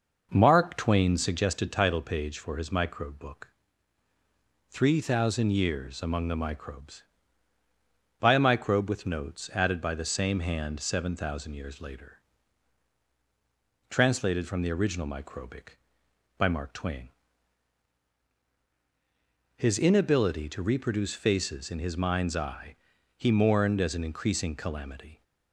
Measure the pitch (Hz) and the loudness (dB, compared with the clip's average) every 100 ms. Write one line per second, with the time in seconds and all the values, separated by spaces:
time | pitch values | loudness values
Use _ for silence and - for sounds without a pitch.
0 | _ _ _ 98 123 165 170 - - 101 | _ _ _ 6 8 8 4 -2 4 4
1 | 92 87 - 85 98 - 87 - 95 82 | 4 2 0 0 0 0 -4 2 2 2
2 | 76 80 76 76 - 76 78 90 87 - | -2 -4 -4 -8 -8 -8 -2 0 -2 -4
3 | 73 71 73 - - _ _ _ _ _ | -12 -10 -16 -18 -20 _ _ _ _ _
4 | _ _ _ _ _ _ _ - 135 160 | _ _ _ _ _ _ _ 0 2 2
5 | - 120 113 113 110 98 90 71 65 - | 0 0 2 2 2 2 2 0 -8 -8
6 | 85 85 85 82 78 78 - 69 73 - | -4 -2 -2 -2 -4 -6 -12 -16 -18 -20
7 | _ _ _ _ _ _ _ _ _ _ | _ _ _ _ _ _ _ _ _ _
8 | _ _ 113 135 135 120 - 101 101 101 | _ _ 4 6 6 4 2 0 0 -4
9 | 95 80 73 - - 101 92 90 82 80 | -4 -4 -6 -12 -8 0 0 0 -2 -4
10 | 80 - 98 98 85 80 76 76 - 92 | -4 -2 0 0 -2 -4 -4 -6 -4 -4
11 | 90 85 76 73 76 71 69 71 73 67 | -4 -4 -6 -6 -10 -12 -12 -12 -14 -14
12 | 73 - _ _ _ _ _ _ _ _ | -18 -20 _ _ _ _ _ _ _ _
13 | _ _ _ _ _ _ _ _ _ - | _ _ _ _ _ _ _ _ _ 2
14 | 127 120 98 87 85 92 87 85 104 87 | 2 2 0 0 -2 -2 -2 0 0 -2
15 | 73 69 - - 64 64 - _ _ _ | -6 -8 -10 -12 -12 -16 -20 _ _ _
16 | _ _ _ _ 95 80 69 - 87 69 | _ _ _ _ 0 0 -6 -8 -8 -8
17 | 64 _ _ _ _ _ _ _ _ _ | -12 _ _ _ _ _ _ _ _ _
18 | _ _ _ _ _ _ _ _ _ _ | _ _ _ _ _ _ _ _ _ _
19 | _ _ _ _ _ _ 120 104 165 208 | _ _ _ _ _ _ 0 2 4 4
20 | 156 139 101 82 76 - 90 131 131 104 | 4 2 2 -2 -8 -4 -2 -2 -2 -2
21 | 98 - 110 98 - 69 - 82 87 85 | -4 0 2 2 -2 -8 -10 -6 -4 -2
22 | 90 90 90 80 71 - 71 - _ _ | 0 0 0 -2 -6 -10 -16 -20 _ _
23 | _ _ 123 107 110 104 101 101 87 87 | _ _ 2 4 4 4 2 2 0 -2
24 | 80 78 110 92 85 78 87 76 67 69 | -6 -2 -2 0 -4 -4 -8 -8 -10 -14
25 | 73 78 _ _ _ | -18 -20 _ _ _